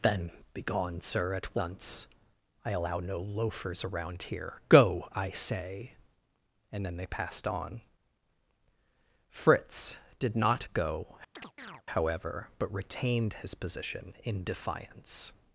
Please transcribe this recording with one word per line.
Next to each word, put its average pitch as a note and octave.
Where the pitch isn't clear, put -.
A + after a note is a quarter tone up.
"Then G2
begone, F2
sir, F#2
at -
once! -
I A2+
allow F2
no F2+
loafers G2+
around F2+
here. E2+
Go, G2
I F#2+
say!" G2
and G2+
then F2
they F2
passed -
on. F#2
Fritz -
did A2+
not A2
go, D#2+
however, E2
but F#2+
retained A#2
his -
position, -
in G2+
defiance. -